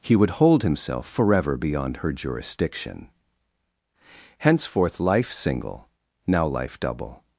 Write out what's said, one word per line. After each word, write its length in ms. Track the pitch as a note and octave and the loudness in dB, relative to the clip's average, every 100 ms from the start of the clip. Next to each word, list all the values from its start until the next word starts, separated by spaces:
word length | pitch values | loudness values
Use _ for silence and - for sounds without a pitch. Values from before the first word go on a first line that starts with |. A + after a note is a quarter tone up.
He 140 | - | 4
would 260 | A2 G#2 - | 4 4 4
hold 220 | D#3+ D#3 | 4 6
himself 440 | G2+ C#2+ - B1 - | 2 -2 -4 -6 -6
forever 500 | - G#2 G2 C#2+ C2 | 0 2 2 2 -2
beyond 400 | D#2 D2 C2+ | -2 -2 -4
her 180 | B1 E2 | -4 -4
jurisdiction. 960 | C2+ C#2 A#1 - - E2+ - - G1+ - _ _ _ _ _ _ _ _ _ _ - - _ | -4 -6 -8 -10 -4 -4 -4 -12 -14 -18 _ _ _ _ _ _ _ _ _ _ -20 -20 _
Henceforth, 600 | D3 E3 - G2 F2 - | 2 2 0 0 0 0
life 320 | F2+ G#2 B2+ | 0 2 0
single, 560 | - E2 B1+ G#1+ G1+ _ _ _ _ | -4 -4 -4 -6 -12 _ _ _ _
now 220 | - F2+ D#2+ | 0 2 2
life 320 | B1+ C2 - | -2 -6 -6
double. 440 | B1+ B1 A1+ - _ | -8 -6 -12 -14 _